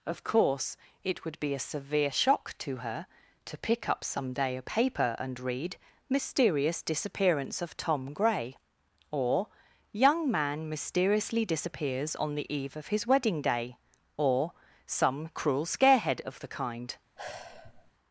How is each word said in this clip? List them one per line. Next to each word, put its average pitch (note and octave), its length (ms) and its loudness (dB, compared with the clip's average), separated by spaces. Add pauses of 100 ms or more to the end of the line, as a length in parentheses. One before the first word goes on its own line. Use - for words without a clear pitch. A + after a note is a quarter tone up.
Of - 180 -6
course D3+ 540 2 (260)
it - 220 -4
would D#3 140 -6
be D3 140 0
a C3+ 160 -6
severe C#3+ 420 0
shock - 480 0
to C3 180 -4
her B2 280 -6 (400)
to - 120 -10
pick - 320 -2
up - 160 0
some C3 300 -4
day C3 220 0
a B2+ 60 -6
paper D3+ 560 2
and C3 200 -4
read, B2+ 380 -4 (320)
'Mysterious E3+ 760 2
Disappearance E3 760 0
of F3 160 -6
Tom C#3+ 380 -2
Gray,' D#3+ 420 0 (560)
or C#3 360 2 (440)
'Young C#4 400 4
Man D#3 380 -2
Mysteriously G3+ 760 0
Disappears D3+ 720 -2
on D3+ 180 -2
the - 200 -4
Eve C#3 240 -4
of D3+ 100 -10
His G#3+ 180 -2
Wedding A3+ 360 2
Day,' B2 340 -2 (400)
or C#3+ 380 2 (320)
some D3 440 0
cruel C#3+ 360 0
scarehead F3+ 560 4
of - 180 -10
the - 80 -10
kind. A#2+ 480 -6 (1160)